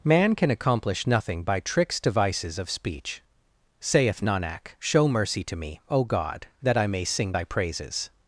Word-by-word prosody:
Man 175 +8 +6
can 195 -5 +2
accomplish 115 -7 0
nothing 110 -8 0
by 95 +2 0
tricks 175 - +1
devices 100 - 0
of - - -5
speech. - - -6 0.6
Saith - - +3
Nanak, 95 -5 -2
show 150 -2 +4
mercy 105 -6 0
to - - -7
me, 80 -1 -10
O 135 -3 +3
God, 120 +1 -3
that 130 -3 +2
I 105 -3 +3
may 95 -3 -3
sing 95 +2 0
Thy 90 -2 -1
praises. 90 -2 -3
105 Hz, 165 wpm, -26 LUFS, 90-130 Hz, 0.6 s, Man